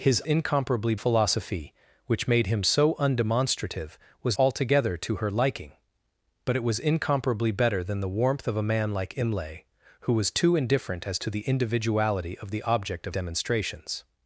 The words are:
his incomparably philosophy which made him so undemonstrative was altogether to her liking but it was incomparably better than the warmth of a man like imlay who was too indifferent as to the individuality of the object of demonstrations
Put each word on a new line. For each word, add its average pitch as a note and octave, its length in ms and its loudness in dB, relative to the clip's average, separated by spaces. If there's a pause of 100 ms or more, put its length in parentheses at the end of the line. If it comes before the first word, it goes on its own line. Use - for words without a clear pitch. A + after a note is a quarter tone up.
his C3 220 4
incomparably C3 720 2
philosophy G#2+ 760 0 (340)
which - 220 0
made A#2+ 180 4
him G#2 160 2
so D3+ 380 4
undemonstrative A#2 960 0 (240)
was A#2+ 160 0
altogether B2+ 640 2
to - 180 -4
her G#2 140 -2
liking G#2+ 480 -2 (680)
but B2+ 140 0
it A#2+ 60 -2
was A2+ 140 0
incomparably C3+ 760 0
better G#2 300 0
than G2 200 -4
the F#2+ 120 -4
warmth B2+ 320 0
of G#2+ 120 -2
a G#2+ 120 -2
man A2 220 0
like F#2+ 240 -4
imlay F#2+ 480 -4 (380)
who B2+ 100 0
was A2 180 2
too F3 280 2
indifferent A#2 500 -2
as F#2+ 120 -4
to - 100 -4
the G#2 180 -4
individuality G#2+ 920 0
of G2+ 100 -10
the G#2 140 -4
object G2+ 420 -2
of F2+ 80 -6
demonstrations F2+ 920 -4 (220)